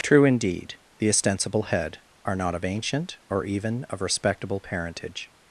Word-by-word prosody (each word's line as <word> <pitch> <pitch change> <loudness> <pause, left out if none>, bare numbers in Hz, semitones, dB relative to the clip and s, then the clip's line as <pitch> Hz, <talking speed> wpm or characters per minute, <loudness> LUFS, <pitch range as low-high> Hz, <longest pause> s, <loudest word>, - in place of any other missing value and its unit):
True, 145 0 +8
indeed, 115 -10 +1 0.2
the 110 - +3
ostensible 105 +1 +3
head 105 - -2 0.3
are 100 - -1
not 90 -2 -1
of 85 - -4
ancient 115 - -3
or 100 -2 0
even 110 +6 -3
of - - -9
respectable 100 - 0
parentage. 85 -4 -7
100 Hz, 155 wpm, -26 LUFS, 95-115 Hz, 0.3 s, True